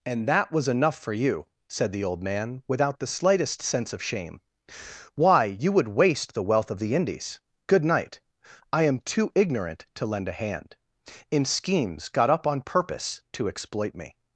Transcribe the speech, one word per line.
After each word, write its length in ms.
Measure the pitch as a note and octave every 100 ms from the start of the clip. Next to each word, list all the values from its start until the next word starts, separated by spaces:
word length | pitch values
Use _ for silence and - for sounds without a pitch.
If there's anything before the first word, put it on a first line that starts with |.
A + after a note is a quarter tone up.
"And 240 | - A#2+ A2+
that 240 | F3 -
was 160 | D#3+ C3+
enough 300 | B2 D3+ -
for 160 | -
you," 320 | G#2+ C3+ F2 - _ _
said 240 | - A2
the 120 | G2
old 200 | F#2+ F2+
man, 400 | F#2+ G2+ A2+ B2+ -
without 300 | B2+ C#3+ C#3
the 60 |
slightest 560 | C3 - F3+ G3 C#3+ -
sense 320 | - B2+ A2+
of 80 | G2+
shame; 400 | - A2 E2 E2 _ _ _ - - - -
"why, 320 | - F3 E3+
you 260 | G#2+ G2+ D#3+
would 180 | G3 A2+
waste 440 | G#2 F#3 C#3+ -
the 80 | A#2
wealth 300 | F#2+ A2 A2
of 80 | G2
the 160 | G#2+
Indies! 440 | C#3+ C#3+ E2+ - - _ _ -
Good 160 | G3
night! 340 | D#3 D#3 - - _ _ - - _
I 80 | D3+
am 160 | D#3 C3
too 300 | - - A3
ignorant 500 | F3+ G3 A#2+ E2+ E2 -
to 140 | - A2+
lend 200 | G#2 F#2+
a 40 |
hand 440 | F2 A2 E2 - - _ _ - - _
in 160 | D3+
schemes 640 | C3+ - - F#3 G#2+ D#2 -
got 220 | - A#2+
up 160 | E3 D3
on 140 | C#3
purpose 600 | - F#3 F3 - - - _
to 140 | - -
exploit 460 | - - G#2+ G#2
me. 220 | E2+ D2 _ _